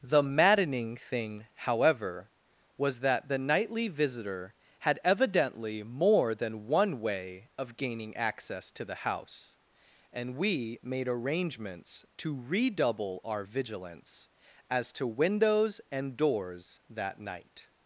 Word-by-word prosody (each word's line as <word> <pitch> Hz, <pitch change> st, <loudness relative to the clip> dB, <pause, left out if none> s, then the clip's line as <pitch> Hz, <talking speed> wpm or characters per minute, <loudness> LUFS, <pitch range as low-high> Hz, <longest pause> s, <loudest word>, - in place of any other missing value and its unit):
The 145 Hz, +3 st, +6 dB
maddening 140 Hz, -, +5 dB
thing, 110 Hz, -4 st, -5 dB
however, 110 Hz, -, +2 dB, 0.4 s
was 140 Hz, -3 st, 0 dB
that 135 Hz, +1 st, +2 dB
the 135 Hz, -1 st, +1 dB
nightly 220 Hz, +12 st, +1 dB
visitor 115 Hz, -, -2 dB, 0.3 s
had 150 Hz, -2 st, +2 dB
evidently 130 Hz, -, +2 dB
more 125 Hz, -, +4 dB
than 110 Hz, 0 st, -5 dB
one 160 Hz, -, +3 dB
way 95 Hz, -3 st, -5 dB
of 125 Hz, -3 st, -6 dB
gaining 115 Hz, -4 st, -5 dB
access -, -, -2 dB
to -, -, -7 dB
the -, -, -8 dB
house, -, -, -4 dB, 0.6 s
and 125 Hz, +1 st, -6 dB
we 130 Hz, -, 0 dB
made 130 Hz, 0 st, -3 dB
arrangements 125 Hz, -, -3 dB
to 150 Hz, -5 st, -3 dB
redouble 120 Hz, -, 0 dB
our 105 Hz, -2 st, -3 dB
vigilance 100 Hz, -5 st, -7 dB, 0.4 s
as 125 Hz, -1 st, +1 dB
to 135 Hz, -, -2 dB
windows 215 Hz, -, +3 dB
and 135 Hz, -1 st, -4 dB
doors 90 Hz, -12 st, -1 dB
that -, -, -5 dB
night. -, -, -10 dB
125 Hz, 120 wpm, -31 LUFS, 110-150 Hz, 0.6 s, The